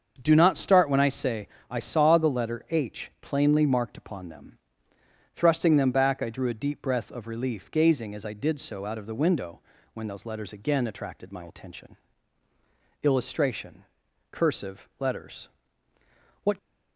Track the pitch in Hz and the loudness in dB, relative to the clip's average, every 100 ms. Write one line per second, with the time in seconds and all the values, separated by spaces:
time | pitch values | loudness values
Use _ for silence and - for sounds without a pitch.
0 | _ - 151 156 175 165 - 185 147 135 | _ -6 4 6 6 4 4 4 6 2
1 | 139 - 135 113 101 - _ 120 - 160 | 2 0 -4 -4 -8 -18 _ -8 -2 2
2 | 151 165 156 123 113 117 - 165 131 - | 4 6 4 0 -4 -6 -2 -2 -2 -8
3 | - _ - 139 143 151 151 127 120 - | -16 _ -4 2 4 4 4 2 -2 -8
4 | - 98 90 76 - _ _ _ _ _ | -12 -10 -10 -14 -20 _ _ _ _ _
5 | _ _ _ - 170 160 170 151 135 131 | _ _ _ 2 2 4 2 4 4 2
6 | 135 131 117 117 127 113 143 143 - 123 | 0 0 -6 -2 -4 -2 -6 -4 -2 -2
7 | - 123 107 113 131 107 - 156 165 139 | -4 -10 -8 -4 -4 -6 -4 2 4 4
8 | 110 104 107 104 143 151 - 101 98 110 | -2 -8 -10 -4 -4 -4 -8 -8 -6 -6
9 | 104 110 165 160 87 82 _ _ _ 113 | -6 0 2 2 -2 -12 _ _ _ -8
10 | 107 101 117 110 104 101 127 143 120 - | -6 -6 -8 -8 -8 -6 -2 0 -2 -4
11 | 95 - 92 95 85 - 92 - - - | -10 -10 -12 -12 -12 -14 -16 -16 -20 -20
12 | _ _ _ _ _ _ _ _ _ _ | _ _ _ _ _ _ _ _ _ _
13 | 147 135 - - 139 113 90 90 _ _ | 2 2 -2 -2 -2 -2 -12 -20 _ _
14 | _ _ _ - 165 - 98 95 - _ | _ _ _ -2 0 0 -10 -12 -20 _
15 | 135 104 - - - _ _ _ _ _ | -6 -6 -12 -18 -20 _ _ _ _ _
16 | _ _ _ _ - 196 _ _ _ | _ _ _ _ -4 -4 _ _ _